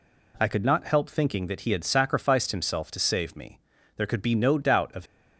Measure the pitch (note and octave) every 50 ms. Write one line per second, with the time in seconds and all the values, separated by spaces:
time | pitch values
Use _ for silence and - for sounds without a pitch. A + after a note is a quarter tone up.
0 | _ _ _ _ _ _ _ - A2 G#2+ - G#2+ G2 B2+ D3+ F3 - - - D3
1 | D3 - - - D3+ C#3 - G2 F#2 E2+ F#2+ - - A#2 G2+ F2 E2+ - - C3+
2 | C3+ - - B2+ - - C3 B2+ - - - F2+ - - - E2 D#2 - - F#2+
3 | - - A2+ F#2 E2+ D#2+ - D2+ B1 - - _ _ _ _ _ _ _ _ -
4 | G#2+ - - G#2 - A#2+ A#2 G#2+ A2+ C3 D3+ D3 C#3+ C#3+ B2 G2 E2+ - - F#2+
5 | - - _ _ _ _ _